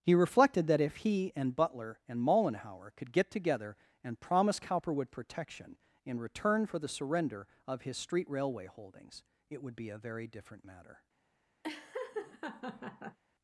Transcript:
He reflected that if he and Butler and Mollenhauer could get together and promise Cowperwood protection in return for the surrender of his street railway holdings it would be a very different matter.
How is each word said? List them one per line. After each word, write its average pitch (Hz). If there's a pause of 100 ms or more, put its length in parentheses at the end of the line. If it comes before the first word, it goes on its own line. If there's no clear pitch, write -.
He 175
reflected 175
that 151
if 147
he 190
and 131
Butler 120
and 120
Mollenhauer 113
could -
get 175
together 135 (260)
and 120
promise 196
Cowperwood 151
protection - (280)
in 123
return 208
for 170
the 147
surrender 139 (200)
of 131
his 127
street 175
railway 135
holdings - (260)
it 139
would 120
be 113
a 107
very 113
different 107
matter. 92 (2500)